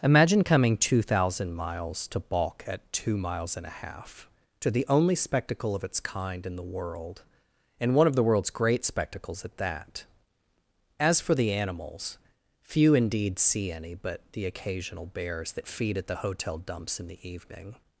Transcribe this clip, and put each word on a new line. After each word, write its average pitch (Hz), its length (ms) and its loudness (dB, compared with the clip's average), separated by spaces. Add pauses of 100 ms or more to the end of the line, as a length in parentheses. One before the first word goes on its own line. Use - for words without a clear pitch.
Imagine 165 400 8
coming 123 340 6
two 117 260 4
thousand 92 500 0
miles 85 540 -6
to - 120 -4
balk 85 460 -2
at - 260 -8
two - 260 -2
miles 87 380 -4
and 85 120 -10
a - 140 -14
half - 500 -14 (280)
to - 120 0
the 123 180 0
only 160 240 4
spectacle 120 640 -2
of 95 80 -4
its - 160 -6
kind 92 480 -6
in 90 80 -6
the 90 80 -8
world 87 580 -8 (580)
and 120 140 2
one 151 140 6
of 139 80 2
the 127 80 4
world's 110 260 4
great 117 340 0
spectacles - 600 -6
at - 120 -14
that! - 480 -8 (920)
As 165 220 4
for 165 140 2
the 117 160 2
animals, 87 680 -6 (460)
few 151 320 6
indeed 104 420 2
see 98 340 0
any 82 220 -10
but 90 280 -8 (100)
the 101 160 -4
occasional 90 580 -6
bears 87 460 -6
that - 160 -10
feed 107 320 -2
at 90 80 -8
the 90 160 -6
hotel 92 340 -4
dumps 85 420 -8
in 90 80 -10
the 85 140 -14
evening. 90 540 -14 (240)